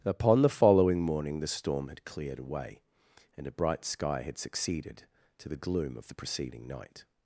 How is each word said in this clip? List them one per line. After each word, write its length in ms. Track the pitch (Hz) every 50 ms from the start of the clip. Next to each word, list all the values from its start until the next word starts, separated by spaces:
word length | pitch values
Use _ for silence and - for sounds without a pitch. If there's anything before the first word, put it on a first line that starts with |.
| _
Upon 380 | 101 92 _ 113 113 113 131
the 80 | 143 139
following 540 | - - 120 104 98 95 92 90 90 87 85
morning 380 | 80 78 76 73 73 73 78
the 60 | 76
storm 420 | 76 - - - 80 71 69 71 67
had 160 | 71 - _
cleared 340 | - - 78 76 69 65 62
away, 420 | 65 65 73 73 64 55 - - _ _ _ _ _ _ _ - _ _ _
and 80 | - 69
a 60 | 67
bright 340 | 67 - 85 80 82 - -
sky 380 | - - - - 73 71 64 65
had 160 | 73 - -
succeeded 640 | - - - - - - 87 78 71 - - - - _ _ _ _ _ _
to 100 | _ -
the 80 | 71 76
gloom 400 | 69 - 90 90 90 78 67 62
of 120 | 57 -
the 80 | - -
preceding 500 | - - - - - 71 64 - 58 58
night. 400 | 62 69 62 50 - _ - - _ _ _ _